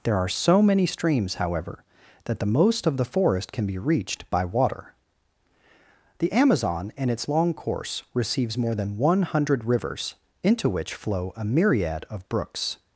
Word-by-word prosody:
There 110 Hz, -4 st, +1 dB
are 90 Hz, 0 st, 0 dB
so 175 Hz, -, +4 dB
many 195 Hz, -3 st, +5 dB
streams, 135 Hz, -, 0 dB
however, 85 Hz, -1 st, -4 dB, 0.4 s
that -, -, -3 dB
the -, -, -2 dB
most 175 Hz, -, +3 dB
of 145 Hz, -5 st, +1 dB
the 125 Hz, -, +1 dB
forest 115 Hz, -, 0 dB
can 110 Hz, -5 st, -3 dB
be 95 Hz, -1 st, -4 dB
reached 150 Hz, -, -2 dB
by 90 Hz, +1 st, +1 dB
water. 90 Hz, -, -1 dB, 1.2 s
The 170 Hz, -, 0 dB
Amazon 115 Hz, -, +2 dB
in 135 Hz, -2 st, -1 dB
its 120 Hz, +2 st, -3 dB
long 165 Hz, +3 st, +2 dB
course -, -, -5 dB
receives 120 Hz, 0 st, -1 dB
more 115 Hz, -2 st, 0 dB
than 100 Hz, -1 st, -4 dB
one 170 Hz, -, +4 dB
hundred 145 Hz, -8 st, +1 dB
rivers, 120 Hz, 0 st, -2 dB, 0.3 s
into 225 Hz, +5 st, +3 dB
which -, -, -4 dB
flow 95 Hz, -3 st, -4 dB
a 110 Hz, -1 st, -7 dB
myriad 105 Hz, -, +2 dB
of 95 Hz, -3 st, -10 dB
brooks. -, -, -3 dB
120 Hz, 165 wpm, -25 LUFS, 100-165 Hz, 1.2 s, many